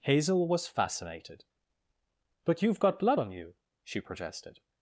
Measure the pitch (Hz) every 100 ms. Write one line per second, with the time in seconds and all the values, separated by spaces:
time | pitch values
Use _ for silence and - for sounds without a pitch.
0 | - 143 156 185 170 175 - - 92 -
1 | 85 82 - 78 - _ _ _ _ _
2 | _ _ _ _ - 165 208 214 196 185
3 | 214 269 107 90 85 _ _ _ - 107
4 | - 92 82 - 82 - _ _